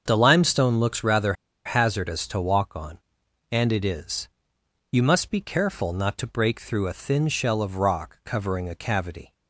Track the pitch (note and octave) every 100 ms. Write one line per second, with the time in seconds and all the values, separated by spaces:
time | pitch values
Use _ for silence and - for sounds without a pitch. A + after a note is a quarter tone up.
0 | - A2 B2 E3+ E3+ - B2+ A2+ A#2 -
1 | A2 G#2+ G#2 F#2+ _ _ - B2 A#2 G2+
2 | F2+ E2+ - G2 F2+ G2 G2 E2+ D#2 D#2+
3 | _ _ _ _ _ A#2 A#2+ A2 G2 E2
4 | - - - _ _ _ _ _ _ B2
5 | B2+ F3 - G#3 - - G3+ - F2 F2+
6 | G2 - A#2+ - A2+ A2+ - A2 F#2 -
7 | - C#3 D#3 - B2+ A2 G#2 F#2+ G2 E2+
8 | F2 _ - A2 G2 F#2 F2+ E2 - G#2
9 | F2 D#2+ - _